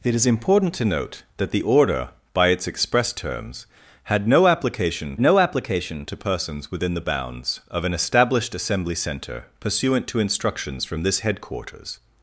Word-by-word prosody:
It 120 -2 +1
is 120 +1 +4
important 170 - +3
to 120 - -2
note 100 - -2 0.2
that - - -3
the - - 0
order, - - +3 0.2
by 90 0 +5
its 90 0 +1
express - - +1
terms, - - -8 0.4
had 105 0 0
no 175 +10 +7
application 90 - 0
no 195 - +6
application 90 - -1
to - - -9
persons 75 -1 -4
within 90 -1 -3
the 85 - -5
bounds 60 -5 -4
"of 85 0 -4
an 90 - 0
established 120 +7 +2
Assembly 90 -5 -2
Center 75 -4 -6 0.2
pursuant 125 +5 0
to 120 - -3
instructions 100 - -2
from 80 0 -6
this 95 0 +2
Headquarters 105 -3 -6
95 Hz, 160 wpm, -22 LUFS, 85-120 Hz, 0.4 s, no